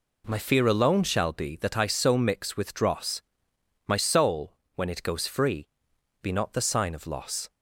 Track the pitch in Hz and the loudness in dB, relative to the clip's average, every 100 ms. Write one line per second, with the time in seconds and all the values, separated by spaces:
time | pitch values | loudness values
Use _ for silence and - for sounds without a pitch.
0 | _ _ - 107 - 135 120 104 123 196 | _ _ -6 -6 2 4 4 4 4 4
1 | 185 - 82 - 73 80 101 113 107 - | 2 0 0 -2 -8 -4 -4 0 -2 2
2 | 135 127 113 95 - - 98 - 104 82 | 2 4 2 -2 -6 -6 -6 0 0 0
3 | - - _ _ _ _ _ _ - 101 | -6 -10 _ _ _ _ _ _ -2 0
4 | - 165 135 80 73 _ _ - 90 87 | 2 4 4 0 -8 _ _ -6 -4 -4
5 | - 85 - - 139 80 - _ _ _ | -4 -4 -4 -2 0 -2 -10 _ _ _
6 | _ _ 98 92 107 127 - 117 92 80 | _ _ -4 -2 -2 -4 -2 0 -2 -4
7 | 82 69 - - - _ | -8 -8 -8 -10 -10 _